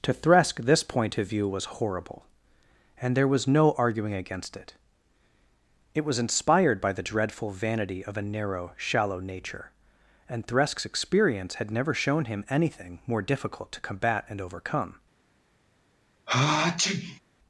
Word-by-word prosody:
To - - +1
Thresk 170 -6 +5
this 160 +5 +6
point 115 -7 -2
of 105 - -1
view 105 +1 -2
was 95 -1 -5
horrible; - - -5 0.8
and 125 0 0
there 135 +1 +4
was 135 0 +2
no 150 +3 +6
arguing 110 -5 0
against 95 -1 -8
it. - - -16 1.2
It 155 0 -1
was 145 -5 0
inspired 150 - +4
by 100 0 0
the - - -6
dreadful 110 0 -3
vanity 100 -2 -4
of 105 +1 -10
a 105 - -3
narrow, 100 -4 -5
shallow 100 -3 0
nature, 95 0 -10 0.6
and 120 -3 -7
Thresk's 140 +5 +1
experience 145 - +1
had 110 -2 -6
never 120 +3 0
shown 145 +1 +1
him 105 -2 -6
anything 100 - -2
more 110 -3 -1
difficult 135 +7 -4
to - - -10
combat 100 +2 -1
and 105 -2 -10
overcome. 90 -2 -6
110 Hz, 140 wpm, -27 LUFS, 100-135 Hz, 1.2 s, this